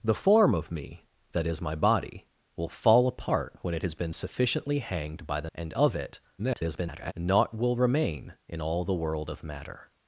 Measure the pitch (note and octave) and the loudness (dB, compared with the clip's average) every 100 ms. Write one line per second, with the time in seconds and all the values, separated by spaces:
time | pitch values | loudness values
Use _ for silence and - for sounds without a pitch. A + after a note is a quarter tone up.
0 | A2 G#2+ F#3+ A3 F#3 F2 - D#2+ C#2+ F2+ | 0 2 4 6 6 4 0 -8 -8 -14
1 | _ _ _ F2 D#2+ D#2 E2 D#2 G#2 A2 | _ _ _ -2 0 -2 -2 2 4 4
2 | - - _ _ _ - E2 - A2+ A#2 | 0 -14 _ _ _ -6 -6 2 6 6
3 | B2+ - - A#2+ C2 - F#2 E2 F2+ - | 4 -2 -2 0 -2 -6 -4 -2 -4 -2
4 | E2+ D#2+ F2+ - B2 D3+ - C#3+ - F2 | -4 -4 -6 -2 0 0 -2 -4 -2 -6
5 | D2+ D#2 D2+ D2+ D#2+ - E2 - C#3+ E2 | -6 -8 -6 -6 -6 -8 -6 2 2 2
6 | C#2 - _ - A#2 C3 E2 D#2 E2+ - | -6 -12 _ -6 -4 -2 -4 -4 -8 -6
7 | - - F2 G2 A#2 A2 A#2+ A#2+ B2 C#3+ | -10 -4 2 4 4 0 -2 2 2 2
8 | B2+ D2 C#2 - - E2 D#2 F2 E2+ F#2 | 0 -4 -10 -18 -10 -6 -2 -2 0 -2
9 | D#2+ D#2 D2+ D2+ E2 C#2+ - G1+ - _ | -2 -4 -6 -8 -8 -10 -12 -14 -18 _